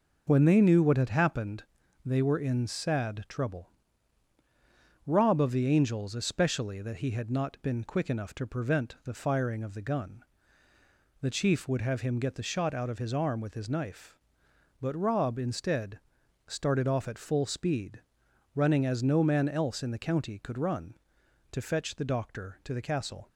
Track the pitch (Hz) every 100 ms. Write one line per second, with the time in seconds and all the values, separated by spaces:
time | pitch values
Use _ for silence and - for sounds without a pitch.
0 | _ _ - 143 151 202 196 170 151 135
1 | 127 127 170 - 104 107 - _ _ _
2 | 127 131 135 147 143 123 117 - - 151
3 | 113 107 104 - 123 92 - _ _ _
4 | _ _ _ _ _ _ _ _ _ _
5 | - 175 226 160 139 127 127 156 131 113
6 | 104 117 - - 175 - 107 98 104 113
7 | 139 113 113 131 139 - 139 120 113 -
8 | - 117 101 - 123 127 120 156 117 -
9 | - 113 143 135 123 110 110 104 101 143
10 | 92 107 _ _ _ _ _ _ _ _
11 | _ _ 131 - 202 156 - 127 117 131
12 | 127 120 131 - 117 - 165 131 123 113
13 | 120 135 160 117 110 117 104 156 117 -
14 | - _ _ _ _ _ _ _ 131 151
15 | 208 226 135 120 123 120 180 143 104 107
16 | _ _ _ _ - - 147 135 131 135
17 | 120 110 - 147 143 - 180 131 92 104
18 | _ _ _ _ _ 135 147 147 131 123
19 | 131 156 156 147 143 143 143 - 123 117
20 | - 165 - 101 - 120 170 127 82 -
21 | _ _ _ _ _ - - 160 - -
22 | 139 123 110 - 92 - - 123 120 147
23 | - 92 -